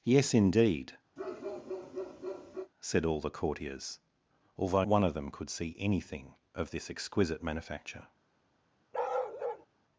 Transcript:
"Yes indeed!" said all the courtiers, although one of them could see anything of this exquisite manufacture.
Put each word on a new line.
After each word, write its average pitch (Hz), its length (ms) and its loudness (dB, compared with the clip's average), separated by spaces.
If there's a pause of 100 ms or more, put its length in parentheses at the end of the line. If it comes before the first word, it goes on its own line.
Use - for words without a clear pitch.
"Yes 131 300 6
indeed!" 98 640 6 (1800)
said 82 240 0
all 78 160 0
the 73 80 -4
courtiers, 71 680 -6 (580)
although 95 300 4
one 101 180 6
of 82 100 2
them 71 160 -4
could - 200 -10
see 82 280 -6
anything 78 560 -2 (200)
of 80 160 -4
this - 200 -8
exquisite 80 520 0
manufacture. 78 640 -8 (1900)